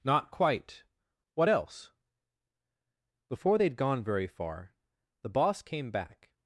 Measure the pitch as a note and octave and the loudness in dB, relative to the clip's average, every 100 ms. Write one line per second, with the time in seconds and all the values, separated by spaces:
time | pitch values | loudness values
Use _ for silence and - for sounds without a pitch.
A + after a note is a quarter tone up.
0 | C3+ D3+ - - E3+ A2+ - - _ _ | 2 0 0 0 2 2 -6 -20 _ _
1 | _ _ _ - G#3+ G3 E2+ - - _ | _ _ _ 0 2 2 0 -16 -20 _
2 | _ _ _ _ _ _ _ _ _ _ | _ _ _ _ _ _ _ _ _ _
3 | _ _ _ B2 F#3 G#3+ F#3 B2 C3+ C3 | _ _ _ -2 2 4 2 0 -2 -2
4 | G#2+ G2+ F#2 - E2 - F2 _ _ _ | -2 -2 -2 -6 -8 -8 -14 _ _ _
5 | _ _ A#2 C3 F3 G3+ - D#3 B2+ G#2 | _ _ -4 0 0 -2 -8 -8 -6 -6
6 | F2+ - _ _ | -6 -14 _ _